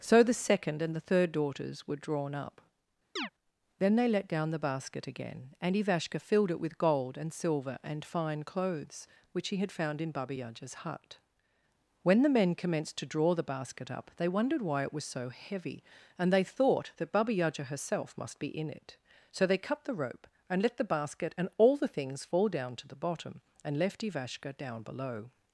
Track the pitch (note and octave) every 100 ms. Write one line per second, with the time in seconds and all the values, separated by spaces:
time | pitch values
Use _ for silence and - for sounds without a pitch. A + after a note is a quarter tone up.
0 | - A#3 A#3 A#3 - G3+ - D3+ E3 D#3+
1 | - F#3 F3+ D#3 D3 C#3 C3+ C#3 - D3
2 | - D3+ C#3+ C#3+ C3+ - _ _ _ _
3 | _ F#4 A#3+ _ _ _ _ _ F#3+ A3
4 | A#3+ G3+ G3 D#3+ D#3 D#3+ D3 C3+ - -
5 | C3+ - B2 - C3 - F3 G3 G3+ E3+
6 | - D#3 - G#3 G3+ E3 D#3+ - E3 C#3+
7 | B2+ B2+ D#3+ - E3+ D3 C3 B2 D3+ D3+
8 | - F3 D#3+ D3+ D3+ F#3+ F#3 E3 C#3 -
9 | - _ _ F3+ - G3 G3 - D#3 D3
10 | E3 D3 B2+ C3 A#2 A2+ C3 - E3+ -
11 | _ - _ _ _ _ _ _ _ _
12 | F3 G#3 D4 B3+ F#3 E3+ F3+ D#3 D#3 -
13 | C#3 D#3 D#3+ E3+ D3+ C3+ C3 - B2+ B2+
14 | - - E3+ F#3+ B3 D#4 F#3 C#3 C#3 D3
15 | - C3+ B2 A#2+ - G3 D3 - _ -
16 | - - F3+ F#3+ F#3 - C4+ F3 - -
17 | E3 G3+ A3+ G3 D#3+ - C3 C#3+ - F#3
18 | - - A#2+ - D3 - D#3 - - -
19 | _ - _ - F#3 F#3+ - D4 - G#3
20 | B2+ - - _ _ F3+ A3+ - A3+ D#3
21 | D3 - E3 - F3 - A#3 C#4+ C4 -
22 | C3 C3+ - F3 G#3+ E3 B2+ A#2+ - C3+
23 | E3+ E3 - - _ _ C#3+ D3 F#3+ -
24 | A3 D#3 B2+ - C#3 C3+ C#3 A2+ A2 C3
25 | C3 A2+ A#2+ _ _